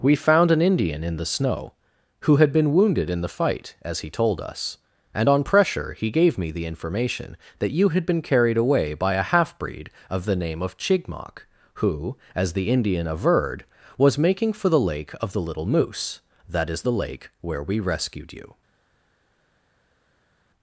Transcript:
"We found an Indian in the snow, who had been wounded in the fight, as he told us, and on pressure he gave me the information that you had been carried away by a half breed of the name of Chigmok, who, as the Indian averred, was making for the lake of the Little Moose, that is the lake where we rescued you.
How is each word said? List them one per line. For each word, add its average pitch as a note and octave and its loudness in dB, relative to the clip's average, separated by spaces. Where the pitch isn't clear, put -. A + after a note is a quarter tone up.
"We D3 6
found D#3+ 4
an D#3+ 4
Indian G2+ 0
in E2+ -2
the D#2+ -4
snow, G#2 -4
who D3 4
had D3 6
been D3+ 2
wounded D#3+ 2
in F2 -2
the E2+ -6
fight, - -4
as E2 -6
he D#2+ -10
told G#2 -2
us, - -10
and A2+ 2
on C#3+ 4
pressure F#3 2
he A2 -4
gave D#3+ 2
me E2 -2
the E2 -6
information E2+ -6
that G#2 0
you F3 2
had E3+ 0
been E3+ 0
carried A#2+ 2
away A2+ 2
by F#2 0
a F#2+ -2
half E3+ 0
breed D#2 -10
of F#2 -2
the G2 0
name E2 -4
of F#2 -6
Chigmok, - -4
who, E2+ -2
as F2 0
the F#2+ 0
Indian G2+ 2
averred, D#2+ 0
was C3+ 4
making F#3+ 2
for - -2
the D#3+ 4
lake D#2 -2
of G#2+ -6
the G2+ -2
Little D#2+ -4
Moose, - -2
that E2 -2
is D#2+ -4
the B2 0
lake C#2 -6
where D#2 -4
we F#2+ -2
rescued F2 -4
you. - -18